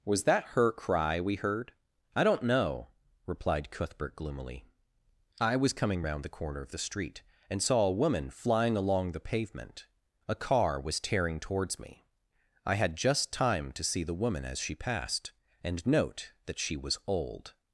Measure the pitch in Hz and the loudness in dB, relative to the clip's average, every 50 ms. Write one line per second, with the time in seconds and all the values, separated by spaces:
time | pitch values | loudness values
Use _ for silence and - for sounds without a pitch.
0 | _ 101 101 98 - 151 170 208 - - - 127 120 113 - - - - 92 82 | _ 0 0 2 4 4 2 2 0 0 4 4 4 4 4 0 0 2 2 4
1 | 78 78 82 87 87 101 101 101 - 104 104 110 123 - _ _ _ _ _ _ | 4 2 2 0 0 0 -2 0 0 -2 -2 -2 -6 -10 _ _ _ _ _ _
2 | _ _ _ 117 165 220 202 - - 120 123 131 107 78 67 60 55 - _ _ | _ _ _ 2 4 4 4 4 2 2 4 4 2 2 -2 -4 -8 -14 _ _
3 | _ _ _ _ _ - 87 - - 92 78 76 73 - - - 82 - - - | _ _ _ _ _ -6 -6 -2 0 0 0 0 -2 -6 -4 -4 -4 -4 -4 -8
4 | 76 69 - - 80 76 69 67 65 64 62 60 - _ _ _ _ _ _ _ | -8 -8 -6 -8 -8 -6 -6 -6 -8 -10 -10 -12 -16 _ _ _ _ _ _ _
5 | _ _ _ _ _ _ _ - 117 113 123 135 135 135 - - 135 107 95 87 | _ _ _ _ _ _ _ -2 0 2 2 4 2 2 2 2 0 2 2 0
6 | 82 76 73 73 71 - - - 85 76 71 71 67 - - 80 - - - 104 | 0 -2 -2 -2 -6 -8 -6 -6 -6 -4 -4 -6 -8 -8 -8 -8 -8 -6 -4 -4
7 | 92 67 - - _ _ _ _ _ _ 98 98 - - 131 117 104 95 92 101 | -4 -4 -6 -14 _ _ _ _ _ _ -4 -2 2 4 4 4 6 4 4 4
8 | 135 165 123 78 69 67 - - - 120 113 110 117 117 113 101 95 98 98 92 | 2 2 2 0 -2 -4 -10 -4 0 2 4 4 4 4 2 2 2 4 2 2
9 | 92 90 82 - _ - - 113 110 - - - 57 - - - - _ _ _ | 2 0 -4 -6 _ -2 -2 -2 -2 -4 -8 -12 -12 -12 -14 -18 -20 _ _ _
10 | _ _ _ _ _ - 110 - - - 139 123 104 82 73 69 69 78 76 - | _ _ _ _ _ -6 -4 -4 0 2 4 4 4 2 0 -2 -4 -4 -4 -4
11 | - - 113 95 87 82 80 80 - - 98 95 95 - - - - - - - | -2 0 0 2 2 0 0 -4 -4 -4 -2 -2 -2 -2 -4 -10 -10 -16 -16 -20
12 | _ _ _ _ _ _ _ _ _ _ _ _ _ - 98 104 110 87 80 82 | _ _ _ _ _ _ _ _ _ _ _ _ _ -2 2 2 2 0 0 2
13 | - 123 143 - - - - - 131 123 107 80 71 67 - - 80 - - 95 | 2 2 2 2 -2 -4 -2 0 2 2 2 0 -2 -4 -6 -4 -4 -2 0 -2
14 | 82 80 85 87 110 120 98 71 65 65 65 - - - 78 _ - 127 120 92 | -2 -2 -2 0 0 -2 -2 -2 -4 -6 -6 -6 -4 -6 -6 _ -4 -4 -4 -4
15 | 62 - - - - - _ _ _ _ _ _ - 87 87 85 - 120 147 147 | -4 -4 -6 -6 -6 -10 _ _ _ _ _ _ -4 -4 -4 0 2 2 4 4
16 | 92 64 - - - - _ _ _ - - - - - 80 69 67 69 - - | 2 0 -4 -12 -16 -16 _ _ _ -10 -8 -6 -4 -4 -4 -6 -4 -4 -6 -4
17 | _ - 101 87 71 62 53 50 - - _ _ _ _ | _ -2 -2 -2 -2 -4 -8 -12 -14 -18 _ _ _ _